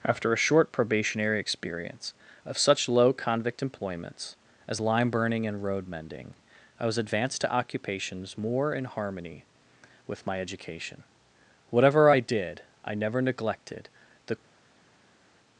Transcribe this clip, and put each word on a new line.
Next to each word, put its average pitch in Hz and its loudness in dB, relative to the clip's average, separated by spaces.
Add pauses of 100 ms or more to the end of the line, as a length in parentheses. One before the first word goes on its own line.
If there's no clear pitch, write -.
After 120 0
a 113 0
short - 4
probationary 107 0
experience - -8 (300)
of 131 -8
such - 4
low 123 6
convict 117 -2
employments 92 -8 (320)
as 107 -4
lime 113 2
burning 113 0
and 104 -4
road 98 -4
mending, 78 -12 (460)
I 120 -2
was 113 0
advanced 110 -2
to - 0
occupations 98 -4
more 127 -2
in 135 -6
harmony 95 -8 (640)
with - -8
my 95 -2
education. 90 -10 (680)
Whatever 143 8
I 143 8
did, 98 -2 (200)
I 107 -8
never 107 0
neglected - -4 (380)
the 113 -2 (1200)